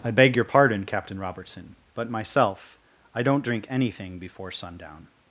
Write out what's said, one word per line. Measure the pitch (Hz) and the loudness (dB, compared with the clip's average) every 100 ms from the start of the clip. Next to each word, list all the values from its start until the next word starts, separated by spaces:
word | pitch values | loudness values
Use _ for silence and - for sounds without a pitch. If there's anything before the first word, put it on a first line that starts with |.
"I | 117 | 2
beg | 110 131 | 6 6
your | 120 | 6
pardon, | 113 139 139 104 | 4 6 6 2
Captain | 95 101 - 95 | -2 -6 -6 -8
Robertson, | 95 90 92 - 85 - _ | -8 -10 -16 -18 -20 -20 _
but | - 117 | -10 -6
myself, | 113 107 143 110 95 - - _ _ _ | -6 -2 2 2 0 -16 -20 _ _ _
I | 113 | -2
don't | 123 143 | 0 0
drink | 120 117 104 | 0 -4 -4
anything | 131 123 - 95 90 | -2 -2 -4 -14 -12
before | 90 - 92 | -14 -14 -12
sundown. | - 90 85 82 76 - _ _ | -12 -12 -14 -16 -18 -20 _ _